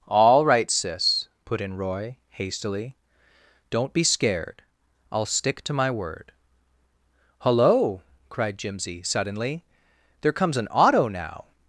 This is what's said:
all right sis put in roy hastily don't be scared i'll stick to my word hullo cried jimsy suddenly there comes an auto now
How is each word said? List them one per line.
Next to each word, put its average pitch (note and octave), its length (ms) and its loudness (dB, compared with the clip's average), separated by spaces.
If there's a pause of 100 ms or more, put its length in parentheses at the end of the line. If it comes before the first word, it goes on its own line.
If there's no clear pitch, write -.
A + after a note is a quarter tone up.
all A#2+ 380 6
right B2 240 4
sis - 580 -2 (180)
put G#2+ 160 -6
in F#2+ 160 -8
roy G2 380 -6 (160)
hastily G2+ 640 -8 (720)
don't A#2+ 260 -2
be E3 100 0
scared - 580 -2 (500)
i'll G#2+ 140 -2
stick - 380 -4
to D3 100 -6
my C3 160 0
word F#2 420 -8 (1120)
hullo B2 580 4 (280)
cried G#2+ 280 -6
jimsy F#2 440 -8
suddenly A2 600 -4 (600)
there D3+ 100 2
comes E3 260 0
an G#2+ 100 -4
auto F3+ 400 4
now E2+ 380 -10 (220)